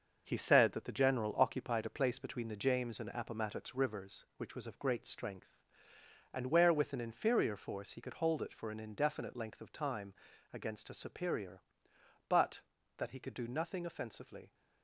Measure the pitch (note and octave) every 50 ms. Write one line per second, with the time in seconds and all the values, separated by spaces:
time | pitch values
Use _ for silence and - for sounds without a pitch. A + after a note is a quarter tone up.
0 | _ _ _ _ _ - A#2+ G#3+ - - D#3 C3 A#2 G#2+ - A#2 - - G#2+ -
1 | C3+ C3 C3+ A#2+ A2 G#2+ - - B2+ - - C3 - - A#2+ A2+ A2 A2 _ -
2 | C3+ B2+ A#2+ - - B2+ - B2+ A#2 A2+ G#2+ G#2 A#2 C3+ B2+ B2+ B2 A#2 A2 -
3 | A2+ G#2 - A#2 A2+ - A2+ A2 A2 G#2 - G#2 - - - B2+ C3+ A#2+ G#2 G2+
4 | F#2+ G2 - - - _ _ _ C3 - - C3 A2 A#2 G#2+ _ - C3+ B2 A2+
5 | - - - - - G#2 F#2+ F#2 - - - _ _ _ _ _ - - - -
6 | - - - - _ _ - B2+ B2 B2+ D3+ E3+ F3 F3 D#3+ D3+ C#3+ - - B2
7 | A#2+ A#2 A2 - - G#3+ B3 A3 D3+ A#2 G#2 - - - G#2+ G2 G2+ - - -
8 | - B2+ - - E3 E3 D#3+ C#3 A2 - - - - A2 G#2+ A2 A2 G#2+ G#2 -
9 | C#3+ D3+ - - A#2+ G#2+ - A#2+ A2+ A2 - - A2+ - - - D#3 D3 B2 G#2+
10 | G2 G2 F#2+ _ - - - - _ _ - A2+ - A2+ A2 - - - A2 -
11 | - A#2+ _ - F3+ F3+ D#3 A#2 G2+ F2+ F#2 - _ _ _ _ _ _ _ _
12 | - - _ _ _ _ F3+ F3 C#3 - - - _ _ _ _ _ _ _ -
13 | B2+ - - C3 - C3+ G#2+ - A#2+ A#2 B2 D3+ E3 - - F3+ F3 E3+ - -
14 | B2+ A2+ - - - - G#2 G2 G2 G2 _ _ _ _ _ _